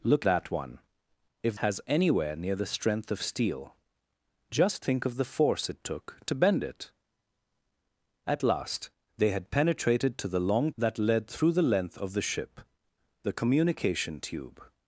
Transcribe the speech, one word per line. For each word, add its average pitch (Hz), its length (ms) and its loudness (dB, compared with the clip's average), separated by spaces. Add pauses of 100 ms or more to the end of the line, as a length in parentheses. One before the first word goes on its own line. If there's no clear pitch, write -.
Look 135 220 4
that 90 260 2
one 67 300 -6 (600)
if 107 180 -2
has 104 320 -2
anywhere 120 480 2
near 90 200 -2
the 101 100 -2
strength 107 440 -2
of 101 120 -4
steel, 71 520 -4 (760)
just 180 340 2
think 131 220 0
of 123 100 0
the 127 160 -2
force - 380 2
it - 140 -10
took - 420 -8
to - 80 -2
bend 147 300 2
it!" - 280 -10 (1300)
At - 160 -2
last - 480 -2 (300)
they 107 100 6
had 95 220 -4
penetrated 135 680 2
to - 100 -6
the 90 120 0
long 107 380 2
that 117 220 0
led 110 300 2
through 165 240 2
the 170 100 2
length 98 340 0
of 95 180 -6
the 101 80 0
ship, - 400 -8 (600)
the 104 100 -2
communication 120 840 0
tube. 65 420 -10 (280)